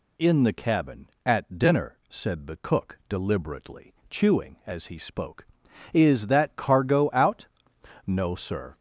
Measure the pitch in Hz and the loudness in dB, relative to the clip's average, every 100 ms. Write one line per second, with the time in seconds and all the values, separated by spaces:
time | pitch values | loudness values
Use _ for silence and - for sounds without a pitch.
0 | _ _ 165 160 120 - 117 101 73 - | _ _ 2 4 4 2 -2 -2 -4 -14
1 | - _ - 110 - 87 165 143 - _ | -20 _ 0 0 -2 0 2 2 -2 _
2 | _ - 110 85 71 80 - 151 - - | _ -8 -6 -6 -8 -14 -2 -2 -4 -20
3 | _ 98 95 104 78 69 - - - _ | _ -6 -2 -2 -4 -12 -14 -20 -20 _
4 | _ - 208 143 - - - 87 - 82 | _ 0 2 2 -2 -16 -10 -10 -10 -14
5 | - - 76 - _ _ _ - - 165 | -10 -8 -8 -12 _ _ _ -20 -2 4
6 | 156 127 104 139 151 - - 135 131 143 | 4 4 2 2 2 -6 2 2 4 2
7 | 147 127 160 226 - _ _ _ - - | 2 2 2 0 -20 _ _ _ -20 -14
8 | - 95 90 92 - 73 64 - | -4 -2 -2 -4 -6 -8 -8 -18